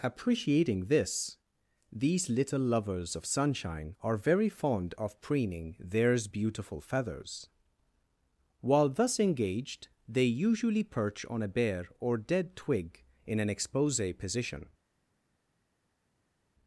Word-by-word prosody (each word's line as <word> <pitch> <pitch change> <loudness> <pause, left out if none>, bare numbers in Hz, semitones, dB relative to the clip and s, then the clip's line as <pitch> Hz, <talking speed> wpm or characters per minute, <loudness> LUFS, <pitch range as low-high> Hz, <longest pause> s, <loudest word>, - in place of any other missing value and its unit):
Appreciating 165 - +2
this - - +2 0.6
these 175 +10 +1
little 135 +3 +1
lovers 105 -9 0
of 80 - -9
sunshine 95 - -1
are 115 0 0
very 175 - +4
fond 130 - -2
of 105 -1 -6
preening 90 - -2
theirs 115 +4 +2
beautiful 105 0 -4
feathers. 130 -2 -5 1.1
While 145 +3 +5
thus 240 - +2
engaged 125 - 0 0.2
they 125 +3 +3
usually 215 - +2
perch 105 - -4
on 115 -1 -4
a 105 - -3
bare 95 -4 0
or 120 -1 0
dead 175 - -1
twig 90 - -3 0.2
in 110 -1 -1
an 105 -1 0
expose 135 +6 +1 0.2
position. 110 +6 -4
120 Hz, 110 wpm, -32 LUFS, 105-145 Hz, 1.1 s, While